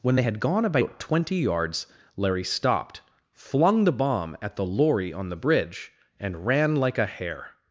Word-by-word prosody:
When 130 0 +3
they 130 - +4
had 110 -3 -1
gone 210 - +1
about 145 - +1
twenty 165 +3 0
yards, 85 - -1 0.3
Larry 95 -2 -1
stopped, - - -1 0.3
flung 195 +10 +3
the 180 - +5
bomb 120 - -2
at 105 -1 -7
the 100 - -2
lorry 100 -2 +1
on 95 -2 -7
the 90 - -6
bridge, 80 - 0 0.3
and 95 -1 -7
ran 150 +4 +3
like 130 -2 +1
a 110 - +3
hare. - - -9
120 Hz, 180 wpm, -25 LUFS, 95-155 Hz, 0.3 s, the